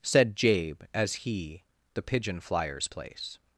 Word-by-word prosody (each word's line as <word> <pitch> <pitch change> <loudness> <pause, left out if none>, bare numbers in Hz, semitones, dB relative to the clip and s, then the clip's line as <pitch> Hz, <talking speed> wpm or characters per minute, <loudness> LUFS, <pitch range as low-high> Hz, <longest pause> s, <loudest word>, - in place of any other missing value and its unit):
said 125 -7 +6
Jabe, 95 - +3
as 105 -2 +2
he 90 -7 -6 0.3
the - - -3
pigeon 110 -8 -1
flyer's 80 -5 -1
place. - - -9
100 Hz, 135 wpm, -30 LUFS, 85-110 Hz, 0.3 s, said